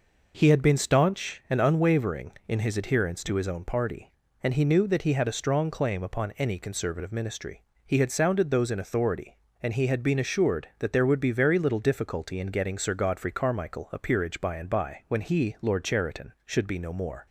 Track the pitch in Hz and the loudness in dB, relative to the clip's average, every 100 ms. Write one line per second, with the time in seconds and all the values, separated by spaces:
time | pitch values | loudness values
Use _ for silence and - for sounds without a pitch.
0 | _ _ _ - 156 147 147 139 - 135 | _ _ _ 4 6 8 6 4 4 6
1 | 165 196 - - _ 127 123 160 165 160 | 6 2 -8 -12 _ 2 4 6 4 4
2 | 110 76 62 - - 110 113 104 - 127 | 2 -4 -10 -14 -4 -2 0 -2 0 0
3 | 90 85 - 98 95 87 87 123 120 - | 0 -2 -2 -2 0 -4 -4 -2 -4 -6
4 | - _ _ _ 135 127 147 165 208 175 | -16 _ _ _ -2 0 4 4 2 0
5 | 156 139 117 - - 143 160 - 135 95 | 0 0 0 -2 0 0 -2 -2 -2 -2
6 | 92 - 107 - 135 92 - 98 90 85 | -4 -4 -6 -2 -4 -2 -6 -4 -4 -4
7 | 85 113 113 - 65 - _ _ _ 135 | -6 -6 -6 -8 -12 -14 _ _ _ 0
8 | 127 - 160 190 160 131 120 104 92 117 | 2 2 0 2 2 2 0 -2 -2 0
9 | 117 85 - _ _ _ 120 113 131 127 | 0 -2 -8 _ _ _ -4 -2 0 0
10 | 131 135 123 - 165 82 - _ 113 127 | 0 0 -2 2 2 0 -6 _ 0 2
11 | 127 143 135 117 139 175 156 113 131 135 | 4 4 2 2 2 4 2 2 0 0
12 | 113 87 - 92 95 101 95 95 - 95 | -4 -6 -6 -6 -4 -2 -2 -2 -4 0
13 | 95 92 90 - 131 117 80 - - - | -2 -2 -6 -2 -2 -2 -6 -10 -10 -8
14 | - 113 85 - 92 82 92 107 71 71 | -2 0 0 -4 -6 -6 -2 -2 -2 -10
15 | _ 113 - 175 110 - 113 95 - 113 | _ -4 0 0 0 -2 -2 -2 0 -2
16 | 82 - - _ - - 101 90 85 87 | -2 -6 -16 _ -2 -2 0 -6 -6 -6
17 | 90 64 - | -6 -8 -16